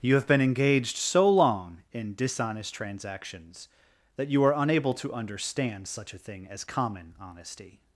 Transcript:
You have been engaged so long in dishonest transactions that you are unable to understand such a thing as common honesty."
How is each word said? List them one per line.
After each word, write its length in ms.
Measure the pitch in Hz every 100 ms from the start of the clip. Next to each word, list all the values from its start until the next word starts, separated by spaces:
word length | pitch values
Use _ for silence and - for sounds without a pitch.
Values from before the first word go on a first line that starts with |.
You 140 | 123
have 100 | 135
been 160 | - 139
engaged 560 | 131 127 139 139 120 -
so 320 | - 180 196
long 540 | 196 143 101 90 85 _
in 220 | 120 107
dishonest 580 | 98 127 - 113 107 107
transactions 960 | - 104 98 104 95 - 92 82 - - _ _ _ _
that 140 | - 143
you 140 | 139
are 100 | 139
unable 420 | 147 143 160 135
to 180 | 127 143
understand 760 | 120 107 101 - - 127 101 92
such 280 | - 101
a 40 | -
thing 300 | - 95 92
as 140 | 98
common 540 | - - 120 98 82 87
honesty." 640 | 95 85 85 - 92 _ _